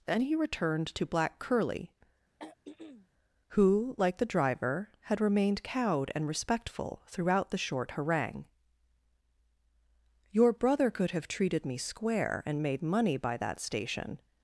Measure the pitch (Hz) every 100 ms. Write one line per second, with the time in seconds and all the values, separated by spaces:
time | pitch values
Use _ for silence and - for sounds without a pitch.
0 | - 196 262 311 311 - 165 156 160 -
1 | 170 170 160 - - 240 147 - - _
2 | _ _ _ _ 311 - 294 302 320 240
3 | 190 _ _ _ _ - 190 202 247 -
4 | 185 - - 185 135 - 123 147 208 _
5 | - 208 214 202 202 202 - 254 233 147
6 | 135 151 151 156 - 233 - - - -
7 | - - 175 190 - 185 - 135 120 -
8 | 147 160 110 69 - _ _ _ _ _
9 | _ _ _ _ _ _ _ _ _ _
10 | _ _ _ 208 240 233 247 285 254 -
11 | 180 170 - - 190 160 135 127 - -
12 | 220 220 135 92 - 147 151 135 156 208
13 | 220 135 117 117 104 - - 110 98 -
14 | - - _ _